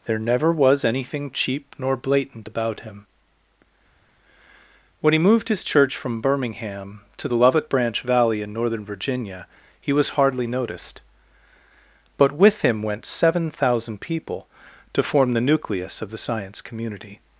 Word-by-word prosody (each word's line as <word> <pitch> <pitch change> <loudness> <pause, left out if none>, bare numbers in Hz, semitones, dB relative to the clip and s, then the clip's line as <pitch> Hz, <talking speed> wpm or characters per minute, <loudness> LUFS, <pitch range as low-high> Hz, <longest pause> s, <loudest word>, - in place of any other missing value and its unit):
There 110 -1 -1
never 125 +8 +2
was 140 -3 +4
anything 135 +4 -2
cheap 140 +2 -2
nor 135 0 -1
blatant 135 -4 -2
about 115 0 -4
him. 105 -2 -16 1.9
When 155 0 +4
he 160 - +5
moved 210 +7 +4
his 215 -4 +3
church 140 -3 +3
from 115 -3 -5
Birmingham 110 -7 -4 0.2
to - - -3
the 120 - -2
Lovett 125 +6 +4
Branch 120 -4 0
Valley 120 -4 +2
in 105 0 -9
northern 115 -1 -3
Virginia, 100 -2 -6 0.3
he 140 - -2
was 145 0 +4
hardly 135 -4 +1
noticed. 125 0 -5 1.1
But 140 0 +4
with 205 +7 +5
him 110 -3 +1
went 105 0 -4
seven 165 -1 +3
thousand 115 -6 -1
people, 165 -1 -6 0.5
to - - +2
form 130 -4 +2
the 115 - +1
nucleus 110 -10 -1
of 105 - -7
the 110 - -8
Science 105 -4 -3
Community. 110 -3 -10
120 Hz, 150 wpm, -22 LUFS, 110-140 Hz, 1.9 s, he